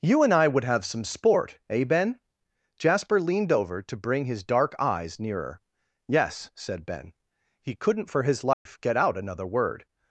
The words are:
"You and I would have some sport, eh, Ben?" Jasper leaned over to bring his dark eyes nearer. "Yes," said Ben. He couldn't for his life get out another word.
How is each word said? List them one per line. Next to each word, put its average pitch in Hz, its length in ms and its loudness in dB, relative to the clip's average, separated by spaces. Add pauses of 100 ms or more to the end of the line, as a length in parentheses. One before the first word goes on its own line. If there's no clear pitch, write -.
"You 262 200 6
and 233 100 6
I 160 140 6
would 135 160 2
have 120 200 0
some 113 200 -8
sport, - 560 0 (100)
eh, 117 140 0
Ben?" 180 360 0 (600)
Jasper 196 400 2
leaned 180 320 0
over 98 320 0
to - 140 -10
bring 123 280 -2
his 113 180 -4
dark 127 360 2
eyes 87 400 -2
nearer. 90 420 -6 (460)
"Yes," 127 480 -2
said 82 320 -10
Ben. 85 260 -10 (480)
He 120 140 -8
couldn't 214 340 -2
for 139 140 -2
his 131 200 0
life - 380 -4
get 117 160 0
out 139 180 2
another 95 300 -8
word. 95 400 -2 (240)